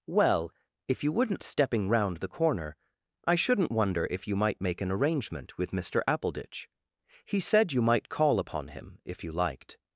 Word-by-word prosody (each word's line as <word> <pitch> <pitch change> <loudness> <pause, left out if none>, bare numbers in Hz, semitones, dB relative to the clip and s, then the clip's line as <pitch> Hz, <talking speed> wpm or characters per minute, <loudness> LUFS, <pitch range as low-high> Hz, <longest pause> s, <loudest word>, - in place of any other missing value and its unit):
"Well, - - +3 0.4
if 130 - -1
you 150 - +2
wouldn't 225 0 0
stepping 115 -9 +1
round 105 -7 +1
the - - -5
corner, 85 - -1 0.5
I 175 - +4
shouldn't 200 +1 +2
wonder 100 -7 +1
if 95 +2 -5
you 100 -2 -2
might 105 -1 0
make 90 -1 -2
an 95 -1 -2
arrangement 120 - -2
with - - -4
Mister - - 0
Appleditch. - - -3 0.6
He 200 - -1
said 215 -3 +4
you 125 - +2
might 115 0 +3
call 150 -8 +2
upon 95 - -5
him - - -15
if 90 -1 -10
you 80 - -6
liked." 80 -6 -3
110 Hz, 180 wpm, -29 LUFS, -, 0.6 s, I